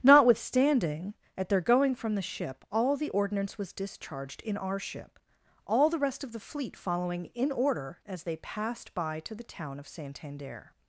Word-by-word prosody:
Notwithstanding, 250 - +7 0.2
at 190 -1 -3
their 195 -2 +4
going 255 +7 +5
from 225 -3 -2
the 200 - 0
ship 130 -6 -6
all 245 +6 +3
the 300 +1 -2
ordnance 200 0 0
was 200 -3 -5
discharged 140 -8 -7
in 210 -3 -2
our 190 0 -2
ship, 195 - -8 0.5
all 300 +2 +6
the 330 - 0
rest 280 -1 -1
of 250 - -9
the 230 - -7
Fleet 280 +2 -6
following 175 -1 -2
in 260 +4 +1
order 245 - 0
as 185 -5 -7
they 165 -2 -3
passed 220 +8 -6
by 160 -4 -2
to 220 - -8
the 235 +3 -10
town 150 -10 -8
of 145 - -12
Santander. 145 -2 -10
200 Hz, 180 wpm, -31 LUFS, 170-250 Hz, 0.5 s, Notwithstanding